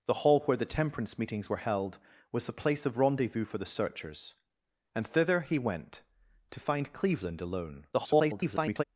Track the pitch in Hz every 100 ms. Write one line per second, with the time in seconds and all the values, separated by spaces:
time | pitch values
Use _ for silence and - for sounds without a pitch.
0 | - 117 147 147 147 120 - - 156 139
1 | 110 - 113 107 98 101 117 101 98 -
2 | _ - _ 120 - - 156 147 139 117
3 | 135 139 117 113 107 104 95 - 104 -
4 | 78 78 - - _ _ _ _ _ -
5 | 107 160 165 180 147 151 120 85 - -
6 | _ _ _ _ _ - - 147 139 -
7 | 196 143 92 85 90 92 82 71 - 120
8 | - 151 156 101 175 101 127 104 151